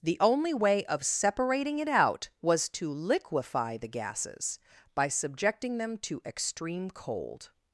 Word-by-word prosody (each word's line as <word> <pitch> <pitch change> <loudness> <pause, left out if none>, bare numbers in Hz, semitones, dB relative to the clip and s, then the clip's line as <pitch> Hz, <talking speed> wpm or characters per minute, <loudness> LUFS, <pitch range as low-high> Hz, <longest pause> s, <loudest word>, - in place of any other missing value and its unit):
The 165 +2 +1
only 280 +11 +5
way 200 -5 +4
of - - -2
separating 260 +8 +2
it 305 0 -2
out 255 -5 +4
was 165 -1 +3
to 165 -4 -5
liquefy 145 - -1
the 115 0 -9
gases - - -4 0.4
by 140 0 +3
subjecting 205 - 0
them 225 -1 -4
to - - -6
extreme 175 +3 -4
cold. 475 - -9
200 Hz, 140 wpm, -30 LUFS, 165-255 Hz, 0.4 s, only